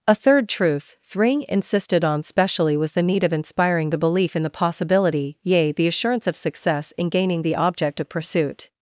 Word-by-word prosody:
A 215 Hz, -, +7 dB
third 270 Hz, +1 st, +3 dB
truth 155 Hz, -8 st, -1 dB
Thring 240 Hz, +8 st, 0 dB
insisted 195 Hz, -3 st, 0 dB
on 150 Hz, -1 st, 0 dB
specially 175 Hz, -3 st, +1 dB
was 155 Hz, 0 st, -2 dB
the 175 Hz, -, +1 dB
need 190 Hz, +2 st, 0 dB
of 175 Hz, -, +2 dB
inspiring 165 Hz, 0 st, 0 dB
the 165 Hz, -, -1 dB
belief 170 Hz, +2 st, 0 dB
in 165 Hz, -, -1 dB
the 155 Hz, -, -2 dB
possibility, 170 Hz, -3 st, 0 dB
yea, 170 Hz, -4 st, +2 dB
the 165 Hz, +3 st, 0 dB
assurance 230 Hz, +7 st, 0 dB
of 180 Hz, -4 st, -1 dB
success 155 Hz, 0 st, -1 dB
in 175 Hz, 0 st, -2 dB
gaining 180 Hz, -1 st, 0 dB
the 160 Hz, -1 st, -1 dB
object 165 Hz, -4 st, -1 dB
of 155 Hz, -, -6 dB
pursuit. 165 Hz, -3 st, -3 dB
170 Hz, 190 wpm, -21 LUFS, 155-185 Hz, -, A